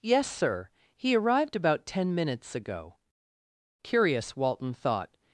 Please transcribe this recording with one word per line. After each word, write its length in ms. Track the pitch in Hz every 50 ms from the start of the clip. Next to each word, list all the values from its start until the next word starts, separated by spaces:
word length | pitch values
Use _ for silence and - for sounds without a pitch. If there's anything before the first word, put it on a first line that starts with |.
"Yes, 280 | - 220 240 269 269 -
sir. 400 | - - 180 131 101 90 92 - _ _ _ _ _
He 180 | _ - 254 254
arrived 400 | 226 208 233 247 277 311 302 -
about 300 | 208 165 160 151 - _
ten 300 | - - 190 185 185 180
minutes 400 | 175 165 147 123 123 - - -
ago." 420 | 127 101 - 98 85 80 85 - _ _ _ _ _ _ _ _ _ _ _ _ _ _ _ _ _ -
Curious, 520 | - - 233 220 170 139 117 - - -
Walton 380 | 135 135 131 127 - 131 127 120
thought. 420 | _ - 135 113 98 87 - _ _ _ _